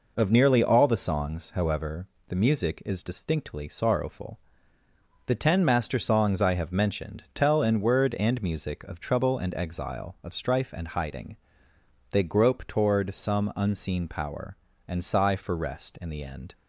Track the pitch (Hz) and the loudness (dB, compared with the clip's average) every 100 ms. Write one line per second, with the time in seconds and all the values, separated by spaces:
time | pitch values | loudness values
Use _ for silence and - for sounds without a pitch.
0 | _ - 98 117 135 127 - 117 139 113 | _ -2 4 6 6 6 6 6 6 2
1 | - 76 73 80 - 92 82 76 76 78 | 2 0 -2 -6 -6 -2 0 0 -4 -8
2 | 92 _ _ 90 113 151 82 - - 95 | -10 _ _ 0 2 2 -2 -4 -6 -6
3 | - 90 - 160 - 73 73 - 113 95 | -4 -4 -2 -4 -4 -10 -6 -2 0 0
4 | - - - - _ _ _ _ _ _ | -2 -8 -14 -14 _ _ _ _ _ _
5 | _ _ - 117 156 190 165 123 - 123 | _ _ -4 0 2 4 4 2 2 -2
6 | - 110 107 92 95 90 82 92 104 - | 2 2 2 2 2 2 0 2 0 0
7 | - - - - 143 156 113 110 107 127 | -10 -12 -14 0 2 4 2 2 2 2
8 | 135 - 107 123 98 78 - 73 - 87 | 2 2 0 0 -2 -2 -6 -8 -10 -12
9 | - 123 131 131 92 - 85 - 67 62 | -2 2 2 0 -2 -4 -4 -6 -6 -8
10 | 50 - - - - 131 131 - 85 - | -10 -10 -10 -6 0 0 -2 -8 -6 -4
11 | 78 67 - - _ _ _ _ _ _ | -4 -6 -12 -16 _ _ _ _ _ _
12 | _ 101 85 104 120 127 - - 104 101 | _ -2 2 2 2 2 -4 0 2 2
13 | 95 - - 104 104 - 101 101 - 90 | 0 -2 0 0 -2 0 0 0 0 -2
14 | 82 - 76 71 - - _ _ - 90 | -2 -4 -6 -6 -10 -14 _ _ -6 -4
15 | - 101 98 95 - 85 73 71 - - | 2 2 2 0 -2 -4 -4 -6 -10 -8
16 | 85 76 69 67 78 - | -8 -8 -8 -12 -14 -16